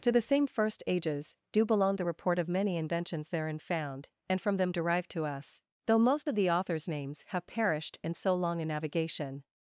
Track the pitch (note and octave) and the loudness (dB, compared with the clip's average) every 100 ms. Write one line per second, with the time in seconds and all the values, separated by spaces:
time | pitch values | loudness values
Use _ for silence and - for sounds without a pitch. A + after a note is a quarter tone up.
0 | A#3+ A#3 - C#4+ C#4+ - G#3+ - - F3+ | 4 2 4 2 2 0 -2 -2 -2 -2
1 | E3 D3 D3 - _ G#3+ A3 G#3 G3 G3 | 0 -4 -8 -16 _ 2 4 4 4 2
2 | F3 E3 F#3 F3 E3 F3+ G3+ E3+ D#3 E3+ | -2 0 0 0 0 0 0 0 -2 -2
3 | E3+ D#3 D3+ E3 D#3 D#3 - E3+ D3 C3+ | -2 -6 -4 -4 -2 -6 -4 -4 -2 -8
4 | - _ - F#3 G#3 G3 F3+ F3 E3+ F3 | -14 _ -4 -2 0 0 0 0 0 0
5 | F3 E3 D3+ C#3 - - _ _ - A3+ | -2 -4 -4 -4 -10 -14 _ _ 2 4
6 | A#3 D4+ - G#3+ F#3 E3+ F#3+ D#3+ - D3+ | 6 2 0 2 2 2 0 -2 -2 -4
7 | C#3 D3 - F#3 - A3+ G#3+ D#3 - - | -6 -10 -6 -6 -4 -2 0 0 -4 -6
8 | F#3+ E3+ G3 F3+ F3 E3+ D#3+ D3+ D#3 E3 | -6 -2 0 2 0 0 -2 -2 -2 -2
9 | D#3+ - C#3 C3+ _ _ | -2 -2 -4 -6 _ _